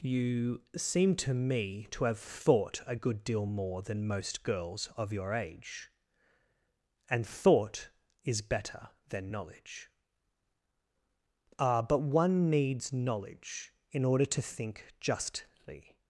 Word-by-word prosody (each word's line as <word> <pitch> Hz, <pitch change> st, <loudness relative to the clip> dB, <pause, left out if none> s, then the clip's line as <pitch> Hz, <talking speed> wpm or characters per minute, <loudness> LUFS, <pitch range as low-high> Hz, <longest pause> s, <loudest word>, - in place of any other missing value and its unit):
"You 125 Hz, -2 st, 0 dB
seem 180 Hz, +2 st, +4 dB
to 135 Hz, +1 st, 0 dB
me 115 Hz, -5 st, -1 dB
to 130 Hz, -, -1 dB
have 115 Hz, -2 st, +1 dB
thought -, -, +2 dB
a 120 Hz, -, -3 dB
good 115 Hz, -2 st, -2 dB
deal 110 Hz, -2 st, -1 dB
more 95 Hz, -2 st, -4 dB
than 105 Hz, 0 st, -4 dB
most 100 Hz, -2 st, -3 dB
girls 90 Hz, +4 st, -3 dB
of 110 Hz, -2 st, -4 dB
your 100 Hz, 0 st, -3 dB
age; 115 Hz, -2 st, -6 dB, 1.2 s
and 120 Hz, -3 st, +1 dB
thought -, -, +4 dB, 0.3 s
is 110 Hz, -4 st, 0 dB
better 105 Hz, -, -4 dB, 0.2 s
than 95 Hz, +1 st, -7 dB
knowledge." 100 Hz, -6 st, -10 dB, 1.7 s
"Ah, 120 Hz, -4 st, +4 dB
but 140 Hz, +5 st, +3 dB
one 165 Hz, +4 st, +4 dB
needs 135 Hz, -4 st, +2 dB
knowledge 125 Hz, -6 st, -4 dB, 0.2 s
in 135 Hz, -3 st, 0 dB
order 130 Hz, +2 st, +5 dB
to 145 Hz, -, 0 dB
think 110 Hz, -3 st, -8 dB
justly." -, -, -5 dB
120 Hz, 125 wpm, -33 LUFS, 105-130 Hz, 1.7 s, order